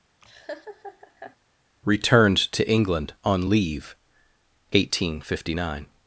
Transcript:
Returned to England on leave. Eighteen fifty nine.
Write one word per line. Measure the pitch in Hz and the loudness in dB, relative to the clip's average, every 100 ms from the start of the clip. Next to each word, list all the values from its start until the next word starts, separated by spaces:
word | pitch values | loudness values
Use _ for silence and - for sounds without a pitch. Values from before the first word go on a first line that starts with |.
| _ _ - - - 294 - 403 403 _ - _ - _ _ _ _ _ | _ _ -20 -20 -16 -14 -16 -18 -20 _ -20 _ -20 _ _ _ _ _
Returned | - 104 - 120 107 92 - | -2 -2 4 6 6 4 0
to | - 110 | -2 0
England | 110 98 82 71 - | 2 2 -2 -4 -6
on | 107 95 92 | -2 0 2
leave. | 110 87 71 - - _ _ _ _ _ _ _ | 2 2 -6 -10 -20 _ _ _ _ _ _ _
Eighteen | 101 95 - 87 78 | 0 0 -4 -4 -6
fifty | - - - | -6 -6 -4
nine. | 82 85 73 73 _ | -4 -4 -8 -12 _